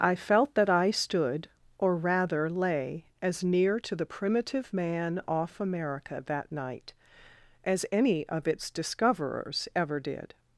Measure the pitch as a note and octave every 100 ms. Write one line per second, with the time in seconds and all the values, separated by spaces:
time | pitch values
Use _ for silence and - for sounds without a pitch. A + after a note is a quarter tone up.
0 | F3+ F#3 - G#3 C#4+ - G3+ F3 F#3+ -
1 | - F#3 C3+ D3+ - _ - - F#3+ F3
2 | F3 F#3 F3+ D3+ D#3 F3 F#3 D3+ C3 D#3
3 | - _ F#3 F3 F3+ F3+ F#3+ A3 - E3+
4 | D#3+ - G3+ A#3 A#3 C4+ B3+ F#3+ E3+ E3+
5 | E3+ F3+ - D#3+ E3 - G3 F3+ D#3 C#3
6 | - C#3 C3+ D3 - D3+ C3 B2 - _
7 | _ - - - - _ - F#3+ - G3+
8 | C4 D#3+ - D#3+ D#3 D#3 - - D#3+ -
9 | A#3 G#3+ C#3 A#2 - C#3+ - F3+ D#3 D3
10 | C#3 C3 - - _